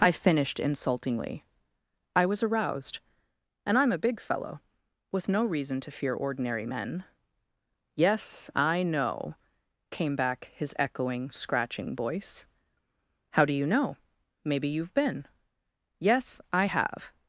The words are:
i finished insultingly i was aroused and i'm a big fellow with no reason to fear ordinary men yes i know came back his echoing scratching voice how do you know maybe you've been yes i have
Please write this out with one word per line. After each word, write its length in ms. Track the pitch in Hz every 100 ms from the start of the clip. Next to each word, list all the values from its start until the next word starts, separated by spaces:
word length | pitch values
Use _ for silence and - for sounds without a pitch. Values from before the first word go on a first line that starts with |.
i 60 | 180
finished 500 | 170 185 156 135 -
insultingly 840 | 139 143 - 123 135 117 - - _ _ _ _ _ _ _
i 100 | -
was 160 | 180 202
aroused 580 | 226 220 175 139 - - _ _ _ _ _ _ -
and 100 | 226
i'm 140 | 277
a 80 | 170
big 200 | 214 233
fellow 400 | - - - 151 _ _ _ _ _
with 180 | 190 180
no 160 | 196
reason 340 | 233 156 139 135
to 100 | 143
fear 240 | - 135
ordinary 500 | 123 139 135 123 117
men 380 | 113 123 104 170 - _ _ _ _ _ _ _ _
yes 560 | - 175 214 - - -
i 260 | - 147 175
know 540 | 180 156 120 64 - - _ _ _ _ _
came 240 | - 156
back 340 | 139 127 127 -
his 180 | - 147 -
echoing 500 | 135 - 127 123 131
scratching 680 | - - 127 117 - 120
voice 520 | 131 117 175 - - - _ _ _ _ _ _ _ _ -
how 80 |
do 80 | 147
you 140 | 143 143
know 300 | 233 262 - _ _ _ _
maybe 240 | 151 143 143
you've 260 | 151 165
been 320 | - 285 139 - _ _ _ _ _ _ _
yes 420 | 180 254 - - -
i 140 | 180
have 480 | 196 143 - - - _